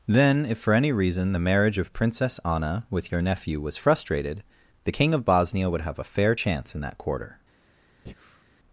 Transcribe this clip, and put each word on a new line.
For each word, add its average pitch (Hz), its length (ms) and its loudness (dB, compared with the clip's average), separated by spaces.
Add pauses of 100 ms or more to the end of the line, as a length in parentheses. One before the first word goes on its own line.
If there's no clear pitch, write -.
'Then, 139 380 4
if 113 120 -2
for - 160 0
any 135 180 2
reason 92 400 0
the 90 80 0
marriage 98 380 2
of 90 160 -4
Princess 113 500 -2
Anna 82 460 -2
with 87 220 -4
your 87 100 0
nephew 87 400 -2
was 73 160 -6
frustrated, 78 640 0 (400)
the - 80 -2
King 156 240 0
of 151 120 -2
Bosnia 92 440 2
would 82 120 -2
have 76 180 -8
a - 60 -8
fair 107 320 2
chance 82 420 -4
in 73 60 -6
that - 160 -10
quarter? 64 420 -8 (1300)